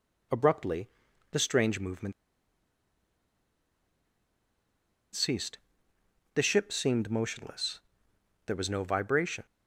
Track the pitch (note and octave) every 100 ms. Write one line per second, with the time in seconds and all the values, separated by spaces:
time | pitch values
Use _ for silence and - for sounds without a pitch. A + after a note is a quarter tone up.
0 | _ _ _ A#2 D3 D#3 F#2+ E2 G#2+ _
1 | _ _ _ D3 - C3 A2+ G2 F#2+ F#2
2 | G2+ - _ _ _ _ _ _ _ _
3 | _ _ _ _ _ _ _ _ _ _
4 | _ _ _ _ _ _ _ _ _ _
5 | _ - - B2 - - _ _ _ _
6 | _ _ _ - C#3+ G#3 G3+ - C3+ A#2+
7 | G2+ A2+ A2+ - - - - - _ _
8 | _ _ _ _ - F#2+ F#2+ G2+ F#2 G2
9 | G#2 C#3+ F3 - - _